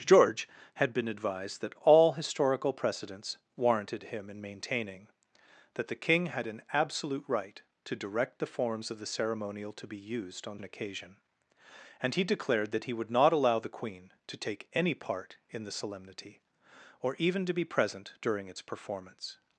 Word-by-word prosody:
George - - +8 0.3
had 140 -4 +2
been 120 -2 0
advised 100 -2 -4
that 105 - -6
all 160 +1 +10
historical 140 -3 +1
precedents 105 -5 -4 0.2
warranted 120 -5 +1
him 105 -3 -9
in 105 0 -13
maintaining 100 0 -5 0.7
that - - -3
the - - -5
King 170 +2 +4
had 120 -7 -4
an 110 0 -9
absolute 145 -1 0
right - - -3 0.2
to - - -4
direct - - -3
the - - -2
forms 115 -2 -3
of 115 - -8
the 105 - -10
ceremonial 105 -1 -3
to - - -13
be 105 0 -10
used 100 -1 -7
on 105 -1 -10
an 100 - -12
occasion, 95 -2 -9 0.8
and 130 0 0
he 190 - +3
declared 110 - +1
that 110 - -2
he 125 - -4
would 115 0 -5
not 150 +7 +7
allow 125 -7 +5
the - - -8
Queen 95 -6 -10 0.2
to - - -9
take - - -6
any - - +3
part - - -7
in 120 -2 -8
the 100 - -10
solemnity 95 -2 -9 0.6
or 130 +1 -1
even 185 +3 +2
to 180 - 0
be 175 -1 0
present 100 -7 -1
during 100 -3 -1
its 90 - -11
performance. 95 -2 -9
110 Hz, 175 wpm, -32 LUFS, 100-135 Hz, 0.8 s, all